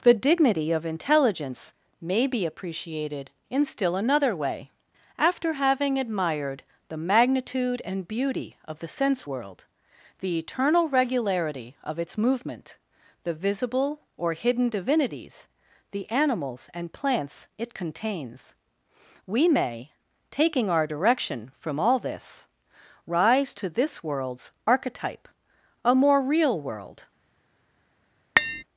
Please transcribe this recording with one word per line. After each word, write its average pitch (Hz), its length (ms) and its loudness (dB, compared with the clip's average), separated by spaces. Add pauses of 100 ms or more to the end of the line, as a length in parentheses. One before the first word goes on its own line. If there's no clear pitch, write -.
The 240 120 8
dignity 208 560 2
of 160 120 0
Intelligence 165 920 0 (260)
may 190 260 0
be 240 180 -2
appreciated 151 840 -6 (200)
in 285 140 2
still 180 320 -2
another 254 360 2
way. 135 380 -4 (460)
After 330 380 0
having 269 440 0
admired 165 640 -2 (240)
the 160 100 -8
magnitude 247 840 2
and 190 240 -6
beauty 214 560 -4
of 156 160 -10
the 165 80 -8
sense 269 400 0
world, 117 400 -8 (540)
the 180 180 -2
eternal 302 500 2
regularity 196 960 0
of 151 140 -6
its 170 180 -6
movement, 220 600 -2 (460)
the 170 100 -2
visible 240 680 -2 (180)
or 165 160 -2
hidden 240 340 0
divinities, 202 800 -2 (440)
the 202 200 -6
animals 214 640 -2
and 170 180 -6
plants 220 540 -4 (100)
it 233 160 -6
contains, 165 800 -8 (720)
we 254 240 2
may 131 440 0 (360)
(taking 285 400 0
our 160 180 2
direction 151 680 -2
from 143 240 -4
all 233 200 2
this), 127 500 -10 (580)
rise 220 460 2
to - 160 -6
this 254 340 -2
world's 135 480 -4 (160)
archetype, 233 640 -2 (560)
a 247 100 6
more 277 260 6
real 269 400 2
World. 104 440 -10 (1700)